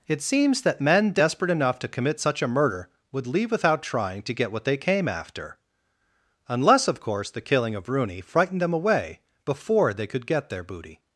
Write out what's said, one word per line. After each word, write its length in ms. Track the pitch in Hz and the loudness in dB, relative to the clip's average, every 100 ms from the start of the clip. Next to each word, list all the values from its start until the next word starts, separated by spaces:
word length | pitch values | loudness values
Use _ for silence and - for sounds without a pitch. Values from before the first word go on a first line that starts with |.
| - | -4
It 140 | 151 | -4
seems 400 | - 269 285 254 | 0 2 2 2
that 200 | 170 - | 0 2
men 300 | 143 185 214 | 4 4 4
desperate 400 | 160 156 - 180 | 4 2 2 0
enough 280 | 165 131 127 | 2 0 0
to 80 | 117 | -6
commit 320 | - 127 147 | -2 -2 0
such 220 | 151 143 | -2 0
a 60 | 131 | 0
murder 420 | 127 147 90 90 _ _ | 2 2 0 -10 _ _
would 160 | 135 120 | -8 -2
leave 240 | 160 226 | -2 0
without 320 | - 165 156 | 0 2 0
trying 400 | - 123 98 95 | -2 -2 -2 -4
to 100 | - | -8
get 180 | 120 113 | -2 -2
what 140 | 107 | 0
they 120 | - 139 | -2 -2
came 300 | 175 196 160 | 0 0 0
after. 500 | 87 - - 76 - _ _ _ _ _ _ _ _ - | -4 -8 -12 -14 -16 _ _ _ _ _ _ _ _ -6
Unless, 400 | 123 147 - - | 2 4 4 4
of 120 | 135 | -2
course, 300 | - 101 101 | -4 -4 -4
the 100 | 117 | -10
killing 340 | - 135 113 | 0 2 2
of 140 | 104 92 | -4 -2
Rooney 320 | 135 113 90 | -2 -2 -4
frightened 420 | - 165 185 185 | -2 0 2 0
them 120 | 175 | -2
away 460 | 170 196 180 82 - _ _ | 0 0 0 -2 -12 _ _
before 480 | - 139 - 220 143 | -6 -6 0 2 2
they 140 | 101 107 | 0 -6
could 200 | 131 117 | -6 -2
get 220 | 156 - | -4 -2
their 140 | 92 | -10
booty." 380 | 87 90 78 78 _ | -8 -14 -14 -20 _